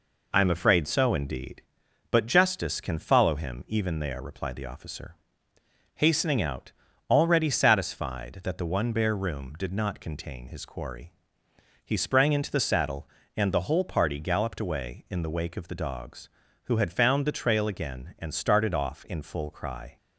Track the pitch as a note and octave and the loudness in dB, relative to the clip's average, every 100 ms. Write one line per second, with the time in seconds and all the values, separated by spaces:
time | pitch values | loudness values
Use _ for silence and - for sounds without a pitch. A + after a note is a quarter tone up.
0 | _ _ _ G2 F#2+ E2 A#2 F#2 D2 - | _ _ _ 2 4 4 4 4 2 0
1 | C3 E2+ C#2 C2+ B1+ - _ _ _ _ | 2 0 -2 -6 -8 -14 _ _ _ _
2 | _ A#2 A2+ F3+ F#3 - D#2+ - - E2 | _ 0 4 4 4 0 -4 -4 -4 -6
3 | - C3 F#2+ D2+ C#2+ A#1+ - G#2+ F#2 D#2 | 4 6 6 2 -4 -8 -4 -2 0 -2
4 | D2 B1+ C#2 - C#2+ B1+ B1+ C2 - - | -2 -4 -8 -6 -6 -6 -10 -10 -12 -12
5 | - - _ _ _ _ _ _ _ _ | -14 -16 _ _ _ _ _ _ _ _
6 | D#3 D#3 E3 C3 D#2 C2 - _ _ _ | 2 2 0 0 0 -4 -12 _ _ _
7 | _ B2+ E3 E3 D#3 - B2+ G#2+ F2+ - | _ 4 6 2 2 4 6 6 2 -6
8 | C#2 B1+ A#1 G2 F#2 F2+ E2+ F#2+ A#2+ A2 | -6 -6 -10 -6 -6 -4 -2 0 0 0
9 | A2 G#2 F#2+ C#2+ C2+ D#2 F#2+ G2 G#2+ - | 0 0 -2 -4 -6 -6 -4 -2 -4 -4
10 | E2 D2+ - B1+ B1 D2 - - C#2+ A#1+ | -8 -8 -8 -10 -12 -12 -10 -8 -8 -8
11 | D2 _ _ _ _ _ _ _ _ A2 | -14 _ _ _ _ _ _ _ _ -4
12 | - C3 D3 D3 - C#3+ - F2+ C#2+ C#2 | 2 2 4 2 0 -2 0 0 0 -4
13 | - _ _ - G2+ F2 E2+ E3 F#3 - | -10 _ _ -2 2 0 0 0 0 2
14 | E2 D2 D#2+ F2+ A2+ - G2 D2+ B1 - | 2 0 0 0 0 -2 -2 -2 -4 -10
15 | - F2+ D#2+ E2 E2+ - E2+ E2 D#2 B1+ | -6 -4 -2 -2 -2 -6 -8 -6 -4 -6
16 | A#1+ - - _ _ _ - A2+ G2 - | -10 -16 -20 _ _ _ -2 0 0 2
17 | A#2+ C#3 C#3 - B2 G#2+ G#2+ G2 D2+ B1+ | 2 2 0 0 0 2 0 -2 -6 -6
18 | D2+ - D#2+ - - G#2+ G#2+ E2 C2+ C#2 | -10 -8 -6 -4 2 4 4 0 -2 -6
19 | - E2 - F2 D2+ - C#2+ A#1+ A#1 _ | -8 -6 -4 -6 -6 -6 -8 -8 -12 _
20 | _ | _